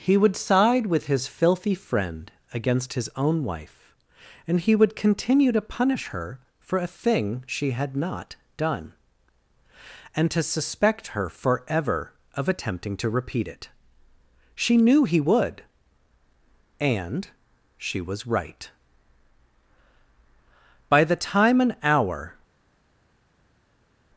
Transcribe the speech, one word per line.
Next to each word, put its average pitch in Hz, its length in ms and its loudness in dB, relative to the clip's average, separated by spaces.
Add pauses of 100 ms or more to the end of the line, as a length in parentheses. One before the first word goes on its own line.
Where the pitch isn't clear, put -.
He 190 140 4
would 202 180 4
side 214 520 2
with 165 180 0
his 135 220 -2
filthy 180 480 0
friend 87 560 -4 (240)
against 127 380 -2
his 117 220 -4
own 151 280 0
wife, 85 500 -10 (540)
and 170 120 0
he 220 160 2
would 214 200 4
continue 247 560 2
to 214 100 0
punish - 460 -4
her 90 320 -8 (180)
for - 220 -4
a 175 80 -4
thing 123 580 -2
she - 240 -4
had 131 260 -6
not 139 400 -6 (220)
done, 107 360 -4 (1200)
and 160 160 0
to 170 100 -2
suspect - 680 -2
her 95 200 -4
forever 127 840 -2 (220)
of 139 140 -2
attempting 101 480 -6
to 113 140 -2
repeat 120 360 -4
it. - 220 -16 (880)
She - 200 0
knew 240 280 6
he 165 180 2
would! 147 400 0 (1160)
And 123 480 -2 (500)
she - 240 -6
was 92 240 -8
right. 95 460 -4 (2250)
By 147 140 6
the 165 120 2
time 226 460 2
an 247 220 0
hour 95 540 0 (1800)